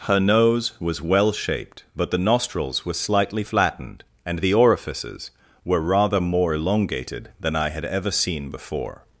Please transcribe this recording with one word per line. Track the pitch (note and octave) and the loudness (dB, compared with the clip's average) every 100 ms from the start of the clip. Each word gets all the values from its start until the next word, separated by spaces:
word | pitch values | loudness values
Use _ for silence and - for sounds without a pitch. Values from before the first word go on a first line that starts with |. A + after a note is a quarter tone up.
Her | - G2 | 2 2
nose | G2 A2 A#2 A#2 A#2 - | 4 4 4 2 -4 -4
was | E2+ D#2+ | -4 -4
well | E2 F#2+ G#2+ | 2 4 4
shaped, | G2+ - C#2 - - _ | 0 -4 -4 -6 -18 _
but | E2 F2 | -4 -2
the | F2 | 0
nostrils | F#2+ B2 - F2 C#2 B1+ F2 | 2 2 0 -4 -4 -4 -6
were | |
slightly | E2 - G2+ G2+ A2 | -6 0 2 2 -4
flattened, | G2+ G#2+ F2+ - A#1 G1+ - _ F2 | -2 2 2 -2 -14 -14 -20 _ -6
and | E2+ | -2
the | F#2 | 2
orifices | G#2 B2 F#2+ - - A#1 G1+ - _ _ _ | 6 6 4 -2 -8 -10 -12 -16 _ _ _
were | F2 F2 | 0 0
rather | D#2+ F#2+ G#2 G2 | 2 2 4 2
more | F2 F2+ F2 | 2 2 2
elongated | D#2 D#2+ G#2+ G2+ C2+ B1+ A#1 A1+ _ | 0 0 0 0 -4 -6 -10 -12 _
than | D#2+ D#2 | -4 -2
I | D2+ | -2
had | D#2 D#2 | -4 -4
ever | F#2+ F#2+ | -2 -2
seen | - - D#2+ C#2 | -2 -2 -4 -8
before. | - - D2+ A1+ G1+ _ _ | -12 -8 -6 -6 -10 _ _